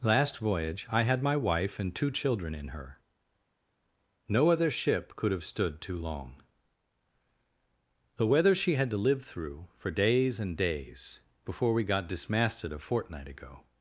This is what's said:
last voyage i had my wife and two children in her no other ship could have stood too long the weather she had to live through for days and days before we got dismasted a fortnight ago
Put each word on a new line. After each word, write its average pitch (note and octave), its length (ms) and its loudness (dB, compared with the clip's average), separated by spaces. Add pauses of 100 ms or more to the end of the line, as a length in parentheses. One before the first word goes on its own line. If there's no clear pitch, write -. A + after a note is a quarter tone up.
last A#2 360 4
voyage G2 500 0
i A2+ 120 4
had B2+ 200 2
my C#3+ 140 2
wife F#2+ 420 0
and F#2 160 -2
two C#3+ 160 -2
children G2 460 -2
in C#2+ 140 -8
her C2+ 300 -12 (1300)
no C3 220 4
other E3 200 2
ship - 460 -2
could G#2+ 160 0
have F2+ 120 0
stood E2 380 -4
too F2+ 160 -6
long D2 380 -6 (1800)
the A2+ 100 4
weather E3+ 280 6
she F3 220 2
had C3 120 2
to G#2+ 80 -2
live C3 260 2
through D#2+ 520 -8
for - 160 -4
days A2+ 480 2
and F#2 180 -4
days D2 640 -4 (260)
before A#2 300 0
we A2+ 80 2
got G2 260 -2
dismasted G#2+ 640 -2
a D2+ 60 -8
fortnight D2+ 500 -6
ago C#2 320 -16 (200)